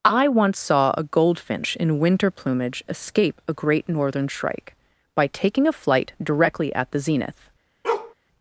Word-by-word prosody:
I 235 +6 +6
once 215 -7 +3
saw 140 -4 +3
a 160 - -2
goldfinch 165 +3 0
in 160 -4 0
winter 185 +4 +3
plumage 125 -5 -3
escape 215 - -1
a - - -1
Great 155 +3 0
Northern 140 -3 -1
Shrike - - -6 0.4
by 150 -2 +3
taking 215 - +1
a 320 - +3
flight 130 - 0
directly 155 -1 +1
at 125 0 -3
the 145 - -1
zenith. 150 +2 -3
155 Hz, 150 wpm, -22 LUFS, 140-195 Hz, 0.4 s, I